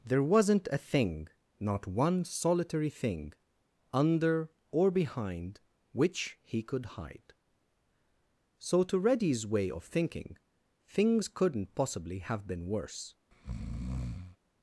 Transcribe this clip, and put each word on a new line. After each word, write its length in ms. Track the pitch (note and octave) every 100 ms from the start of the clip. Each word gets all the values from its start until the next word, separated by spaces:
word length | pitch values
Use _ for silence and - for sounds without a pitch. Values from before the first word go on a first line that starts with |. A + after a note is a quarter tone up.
There 200 | A2 C3
wasn't 440 | C#3+ A3 G3+ G#3 -
a 80 | C#3
thing, 500 | - D3 G2+ D#2 D#2 _ _ _
not 260 | G#2 G2+
one 400 | G2 F#2+ D3+ F3+
solitary 640 | F3 - E3 F3 E3+ D#3+ D3+
thing, 440 | - B2 E2 D2+ - _ _ _ _ _
under 580 | B2+ D#3 E3 D#3+ D#3+ D#3+ _ _
or 180 | D3 F#3+
behind 720 | F#3 D3 - G2+ F2 F2 - _ _ _
which 480 | A2 E3+ - - -
he 220 | _ A2+
could 340 | A2 C3 A#2 -
hide. 360 | D2+ - _ _ _ _ _ _ _ _ _ _ _ _ _ _
So, 260 | - F3
to 160 | F#3 F#3+
Reddy's 460 | G#3 C4 F3+ A#2+
way 240 | G#2+ G#2+ F#2+
of 140 | E2+
thinking, 540 | - E3 E3 - - - _ _ _ _ _
things 400 | - A3 A3+ F#3
couldn't 480 | - F#3 B2 F#2+
possibly 440 | - C3+ - E2 F#2+
have 280 | - A2+ G2+
been 200 | F2 F2
worse. 480 | G#2 D2 - - _ _ _ - A#1 A1+ A#1 B1 B1+ B1 A#1 F2+ - _ _